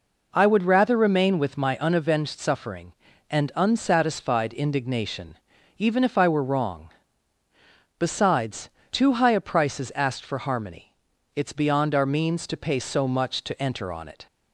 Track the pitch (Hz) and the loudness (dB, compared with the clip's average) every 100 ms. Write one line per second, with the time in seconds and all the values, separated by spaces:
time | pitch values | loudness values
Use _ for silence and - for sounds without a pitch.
0 | _ _ _ 170 208 208 180 185 214 233 | _ _ _ 2 4 4 4 4 4 4
1 | 214 185 190 185 143 - 135 131 156 175 | 4 4 4 2 0 0 -2 0 0 0
2 | 151 151 147 - - 135 117 90 90 _ | 2 0 -2 -4 -2 -2 -4 -10 -14 _
3 | _ _ _ 151 143 - 202 233 - 165 | _ _ _ -2 -2 0 2 2 2 2
4 | 156 - - 120 113 - 147 139 123 120 | 2 -2 -2 0 0 -2 -2 -2 -2 -4
5 | 104 - 85 78 _ _ _ _ 220 226 | -4 -8 -14 -18 _ _ _ _ -2 0
6 | 254 - 180 151 131 135 110 82 82 _ | 0 2 2 2 0 -2 -2 -6 -18 _
7 | _ _ _ _ _ _ _ _ _ _ | _ _ _ _ _ _ _ _ _ _
8 | 170 - 202 147 113 - - _ _ - | -4 2 2 2 -2 -10 -18 _ _ 0
9 | 269 240 247 214 - 175 147 - 127 143 | 2 4 2 2 0 0 0 -4 -8 -2
10 | 135 - - 135 139 123 101 85 _ _ | -2 -4 -10 -8 -4 -4 -6 -14 _ _
11 | _ _ _ - 143 - 147 143 151 143 | _ _ _ -8 -6 -2 0 2 2 0
12 | 139 147 160 170 - 156 165 131 - 147 | 0 0 -2 -4 -6 -8 -4 -4 -2 -2
13 | 135 127 131 - - - 135 120 95 82 | 0 -2 -2 -6 -8 -6 -4 -4 -8 -8
14 | 78 - - _ _ | -12 -18 -20 _ _